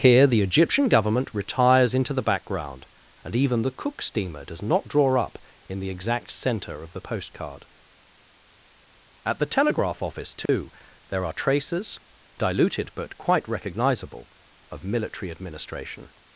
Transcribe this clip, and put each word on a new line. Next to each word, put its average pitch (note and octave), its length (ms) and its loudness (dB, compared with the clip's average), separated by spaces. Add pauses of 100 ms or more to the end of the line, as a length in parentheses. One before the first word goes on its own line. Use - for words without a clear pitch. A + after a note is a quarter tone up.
Here B2+ 240 8
the B2 160 4
Egyptian E3 480 4
Government A2+ 420 4
retires B2 600 4
into C3 180 0
the C3 120 -2
background, D#2 640 -4 (360)
and F2+ 120 -6
even B2 260 2
the B2+ 160 -4
Cook - 240 -8
steamer E2+ 420 -4
does D#2 200 -10
not C#3+ 240 0
draw C3+ 340 4
up - 160 -6 (320)
in F#2+ 100 -4
the F#2+ 120 -4
exact F#2+ 400 -4
centre F#2+ 500 -4
of E2 120 -14
the - 80 -8
postcard. D#2 680 -10 (1600)
At A2+ 100 0
the D3 80 0
telegraph C3+ 560 0
office, D#2 320 -6
too, G2 380 -2 (380)
there F#2+ 140 -2
are E2 100 -4
traces, - 680 -2 (400)
diluted G#2 560 0
but E2+ 240 -8
quite F3 280 0
recognisable, G2+ 800 -2 (440)
of D#2 120 -10
military G#2 460 -4
administration. D2+ 800 -10 (260)